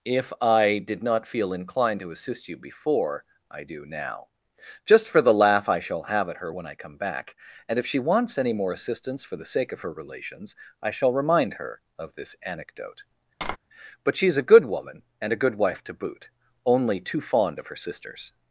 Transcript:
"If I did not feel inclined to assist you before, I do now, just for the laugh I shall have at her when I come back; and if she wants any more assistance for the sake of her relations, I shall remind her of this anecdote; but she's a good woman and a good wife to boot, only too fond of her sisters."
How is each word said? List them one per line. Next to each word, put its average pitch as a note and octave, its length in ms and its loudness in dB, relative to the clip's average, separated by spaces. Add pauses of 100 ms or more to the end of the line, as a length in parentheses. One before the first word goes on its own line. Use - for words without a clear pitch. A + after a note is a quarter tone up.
"If B2+ 360 -2
I A2 380 4
did G2 240 -6
not A2+ 240 0
feel G2+ 260 -2
inclined G2+ 460 -2
to F2+ 120 -12
assist - 380 -8
you E2 80 -10
before, D#2 680 -4 (280)
I D2 120 -14
do D2 220 -14
now, D2 440 -10 (540)
just A3 240 6
for D#3+ 140 4
the A#2+ 120 6
laugh G#2 360 6
I F2+ 80 2
shall E2+ 260 -6
have G2+ 240 0
at - 120 -10
her E2+ 120 -8
when E2+ 160 -10
I D2 80 -12
come D2 220 -16
back; E2 400 -8 (320)
and A#2 100 0
if A#2+ 80 -2
she C#3 140 0
wants F#3+ 380 0
any B2 160 0
more G2 180 0
assistance B2 540 -4
for F#2 100 -8
the D#2 80 -14
sake B2+ 300 -2
of - 80 -12
her F2 120 -8
relations, D2+ 600 -14 (260)
I G#2+ 120 -2
shall B2+ 220 2
remind C#3+ 400 2
her A#1+ 280 -10 (160)
of D#2+ 140 -12
this - 300 -6
anecdote; D#2 600 -12 (1000)
but C#3 140 0
she's F3+ 200 4
a C3+ 140 0
good G#3+ 140 12
woman C#2 380 -6 (180)
and G#2 100 -2
a G#2+ 120 0
good B2 120 2
wife G2 300 0
to F#2+ 80 -10
boot, - 380 -10 (340)
only B2 340 2
too C#3+ 220 -4
fond F#2+ 400 0
of - 80 -18
her D2+ 100 -12
sisters." - 560 -10 (180)